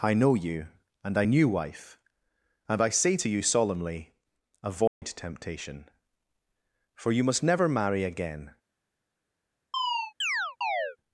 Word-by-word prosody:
I 110 0 +3
know 135 +5 +6
you, 85 -7 -3 0.4
and 100 0 -4
I 105 0 +4
knew 140 +6 +5
wife, 95 -4 -6 0.7
and 110 +1 0
I 115 - +5
say 180 - +4
to 145 -11 0
you 105 -1 0
solemnly, 85 -8 0 0.5
avoid 100 +3 -2
temptation, 70 0 -10 1.1
for 115 - -2
you 120 +2 +3
must 130 +2 +2
never 175 +2 +4
marry 100 -9 0
again. 80 -5 -6
105 Hz, 115 wpm, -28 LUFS, 85-120 Hz, 1.1 s, know